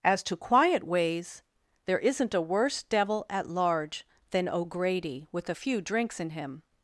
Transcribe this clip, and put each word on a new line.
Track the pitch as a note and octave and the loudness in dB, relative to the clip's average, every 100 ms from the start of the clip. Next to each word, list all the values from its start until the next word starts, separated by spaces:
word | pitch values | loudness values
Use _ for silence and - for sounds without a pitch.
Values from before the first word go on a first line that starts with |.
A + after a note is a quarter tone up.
As | F3 F#3+ | 4 2
to | - | 0
quiet | F3+ - B3 E4 C#4+ | -8 4 6 6 2
ways, | - F3 E3 E3+ F3 - _ _ _ _ | 2 2 2 -2 -8 -18 _ _ _ _
there | - F#3 | -2 2
isn't | A3 C4+ A#3+ | 2 2 0
a | F#3+ | 0
worse | E3 G3 C4+ - | 0 2 2 -2
devil | - G#3+ G3+ G#3+ - | 0 0 2 -2 -2
at | G3 D#3+ | -6 -4
large | F3 F3+ E3 D3+ - - _ _ | 0 2 2 -2 -10 -14 _ _
than | F#3+ F3+ | -2 0
O'Grady | E3+ F3 F3+ F3+ F#3 E3+ C3 D#3 | -2 -4 -2 0 0 -4 -8 -8
with | F3 - | -8 -6
a | |
few | E3 C#4 A#3+ | -6 -2 -2
drinks | E3+ A3 A#3 - | -2 -2 -2 -6
in | E3 | -8
him. | D#3+ C#3+ C3+ _ _ | -6 -10 -12 _ _